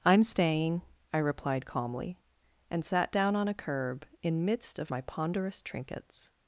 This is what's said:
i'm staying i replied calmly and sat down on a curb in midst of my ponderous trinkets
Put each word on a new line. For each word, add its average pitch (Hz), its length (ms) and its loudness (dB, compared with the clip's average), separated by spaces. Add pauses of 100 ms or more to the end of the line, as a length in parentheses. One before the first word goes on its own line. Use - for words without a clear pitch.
i'm 196 200 8
staying 165 580 2 (320)
i 156 60 2
replied 143 460 0
calmly 123 540 -4 (500)
and 170 140 -2
sat - 280 0
down 202 240 2
on 208 120 0
a 202 60 -2
curb 135 520 -4 (160)
in 165 240 0
midst 220 340 -2
of 156 140 -6
my 131 100 -4
ponderous 175 600 -4
trinkets - 720 -12 (160)